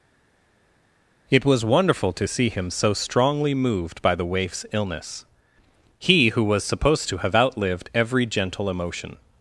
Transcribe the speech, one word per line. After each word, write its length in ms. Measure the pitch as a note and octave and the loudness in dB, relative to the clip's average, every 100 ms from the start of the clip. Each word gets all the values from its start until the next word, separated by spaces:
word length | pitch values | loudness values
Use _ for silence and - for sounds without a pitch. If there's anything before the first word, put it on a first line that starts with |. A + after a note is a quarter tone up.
| _ _ _ _ _ _ _ _ _ _ _ _ _ | _ _ _ _ _ _ _ _ _ _ _ _ _
It 140 | C3+ | 4
was 200 | C#3 C3 | 4 2
wonderful 500 | G#2+ C#3+ F#3+ C#3 F#2+ | 4 4 4 2 0
to 140 | - G2 | -2 -4
see 200 | - A#2+ | 0 0
him 220 | G2+ F2+ | 0 -6
so 240 | - A2 | 0 0
strongly 600 | G2+ - B2 C3 D3 D3 | 0 0 2 2 2 -2
moved 480 | C#3 B2+ G2 E2 - | 0 0 0 -4 -6
by 140 | F#2+ | -4
the 100 | F2 | -4
waif's 400 | F2 F#2 F#2 - - | -2 -2 -4 -8 -6
illness, 520 | G#2+ G2 D#2 - - _ _ _ _ _ _ _ _ | -6 -4 -6 -10 -16 _ _ _ _ _ _ _ _
he 300 | - F#3 A2+ | 2 4 4
who 160 | B2 | 2
was 180 | G#2 G#2 | 2 0
supposed 460 | - - C#3+ D#3 - | 0 0 2 0 -2
to 80 | F2+ | -4
have 180 | G2 | 2
outlived 560 | A2 C3 - F#2+ F2+ - | 2 2 0 -2 -2 -2
every 340 | A#2 A2+ B2+ A#2+ | -2 0 0 0
gentle 440 | G#2+ F#2+ - G2+ | -2 -2 -2 -4
emotion. 460 | F2+ F2 - - - _ _ | -4 -6 -8 -12 -16 _ _